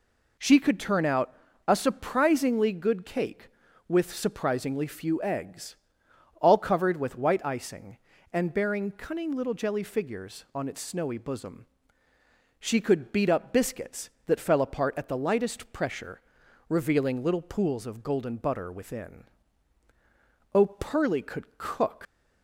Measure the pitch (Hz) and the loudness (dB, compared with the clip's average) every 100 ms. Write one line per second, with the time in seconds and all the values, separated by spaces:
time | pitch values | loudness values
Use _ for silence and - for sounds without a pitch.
0 | _ _ _ _ - 277 294 202 - 196 | _ _ _ _ 6 6 6 0 0 2
1 | 156 131 - - _ _ - 202 269 - | 2 2 0 -6 _ _ 2 2 2 -2
2 | - 254 302 294 269 226 220 180 190 196 | -4 2 4 4 2 2 0 0 0 -2
3 | 180 262 131 - - _ _ _ - 175 | -4 -4 -4 -6 -20 _ _ _ 2 2
4 | 170 - 190 - 147 127 139 135 151 - | 2 -4 -4 0 0 0 -2 -2 -4 -4
5 | 160 160 202 139 95 - - - _ _ | -2 0 0 -2 -6 -14 -18 -18 _ _
6 | _ _ _ - 165 208 - 180 185 165 | _ _ _ 4 6 6 4 2 2 0
7 | 131 - 139 190 147 127 - 101 104 113 | -4 0 2 2 0 -6 -8 -14 -16 -20
8 | _ _ _ 175 175 202 208 208 202 196 | _ _ _ -2 0 0 -2 -2 -4 -8
9 | - 330 330 262 254 202 214 208 196 220 | -8 -6 -4 -4 -4 -2 -2 -2 -2 -4
10 | 151 101 95 - - 139 135 - - 180 | -4 -10 -10 -16 -10 -6 -6 -8 -8 -4
11 | 151 117 113 123 101 85 - _ _ _ | -4 -4 -6 -8 -8 -16 -20 _ _ _
12 | _ _ _ _ _ _ - 226 - 170 | _ _ _ _ _ _ -2 -2 4 2
13 | 127 208 202 165 - 247 - - - - | 2 0 2 2 2 0 0 -6 -12 -12
14 | - _ - 160 - 147 135 - 135 156 | -16 _ 0 0 4 4 2 0 -2 -2
15 | - 131 147 226 233 - - - 139 - | -6 -4 0 0 -2 -6 -16 -6 -6 -6
16 | 87 - _ _ _ _ _ 165 151 147 | -14 -18 _ _ _ _ _ -2 4 2
17 | 135 127 143 175 - - 180 123 117 110 | 2 0 0 -2 -4 -2 0 -2 -6 -10
18 | 143 139 123 113 143 120 90 92 - 117 | -4 -2 -2 -4 -4 -4 -6 -10 -10 -10
19 | 92 90 - _ _ _ _ _ _ _ | -12 -16 -20 _ _ _ _ _ _ _
20 | _ _ _ _ _ 196 202 - - 302 | _ _ _ _ _ 4 4 0 -2 0
21 | 285 147 - - - _ - - - - | 2 0 -2 -12 -12 _ -10 -2 -2 -2
22 | - _ _ _ | -20 _ _ _